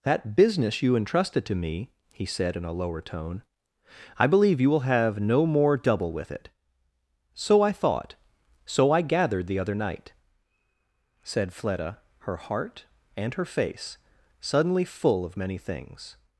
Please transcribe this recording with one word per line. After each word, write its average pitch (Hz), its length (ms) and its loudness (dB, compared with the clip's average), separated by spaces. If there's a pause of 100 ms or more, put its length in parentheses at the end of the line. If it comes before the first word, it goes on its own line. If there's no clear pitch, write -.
"That 120 340 -2
business 180 460 4
you 127 140 4
entrusted 127 500 0
to 101 100 -4
me," 85 360 -6 (220)
he 98 120 -6
said 90 300 -2
in 87 80 -6
a 82 80 -6
lower 85 300 -6
tone, 85 420 -8 (760)
"I 123 100 4
believe 190 320 4
you 131 100 4
will 151 120 2
have 117 380 2
no 120 260 2
more 147 300 2
double 92 360 0
with 78 200 -8
it." - 180 -14 (840)
"So 208 280 4
I 208 100 2
thought! - 440 -2 (500)
so 139 260 4
I 170 100 4
gathered 135 460 0
the 98 120 0
other 98 140 -2
night," 101 400 -6 (1120)
said 95 280 -4
Fleda, 92 480 -6 (200)
her 92 160 -6
heart 131 500 -8 (300)
and 110 200 -6
her 180 100 -4
face - 520 -6 (420)
suddenly 175 440 0
full 101 420 0
of 87 120 -10
many 95 220 -4
things. - 580 -10 (240)